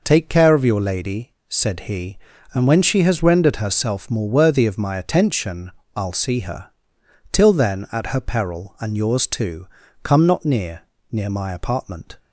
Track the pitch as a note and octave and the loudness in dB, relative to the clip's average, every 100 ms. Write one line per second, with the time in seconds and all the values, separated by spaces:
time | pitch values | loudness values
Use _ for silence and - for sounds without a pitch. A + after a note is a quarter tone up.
0 | - D#3+ - E3+ D#3+ D3+ B2+ G#2 G2+ F#2+ | 4 2 4 4 6 6 2 0 -2 -4
1 | F#2 G2+ A#2+ _ _ - A2+ E2+ - F#2+ | -6 -8 -10 _ _ -4 -4 -4 -6 -8
2 | F2+ - - _ - B2 B2+ E3 F#3+ G3+ | -8 -12 -20 _ -8 0 4 4 4 2
3 | F3 F3 E3 F3 D#3+ A2+ G#2 - A#2 G2 | 2 2 2 4 2 0 -4 -4 -4 -6
4 | - A2+ G#2 B2+ D#3+ C#3 A2+ G2 G2+ F#2+ | -4 -4 0 4 4 4 0 0 -4 -4
5 | - E3 G#3 - G#2 F2 F2+ - _ - | 0 0 2 -2 -6 -10 -12 -18 _ -8
6 | F#2+ - - B2 F2+ D2+ - _ _ _ | -6 -6 -4 -4 -6 -10 -14 _ _ _
7 | _ _ - - G#3+ F3 A2 G2 G2+ - | _ _ -4 4 4 6 0 0 -6 -8
8 | - C3 - A#2+ F#2+ E2+ G2 _ A2 G#2+ | -4 -4 -2 -2 -2 -6 -12 _ -6 -2
9 | G#2+ B2+ - - G#2 E2 F2+ _ _ _ | 0 0 -2 -4 -4 -6 -16 _ _ _
10 | - D3 E3+ F3+ D#3 B2 F2 E2+ _ _ | 2 4 4 2 0 -2 -4 -10 _ _
11 | _ A2+ G2+ G2+ F#2+ F2+ - B2+ - E2+ | _ -6 -4 -4 -6 -6 -4 -6 -6 -16
12 | - - _ | -16 -20 _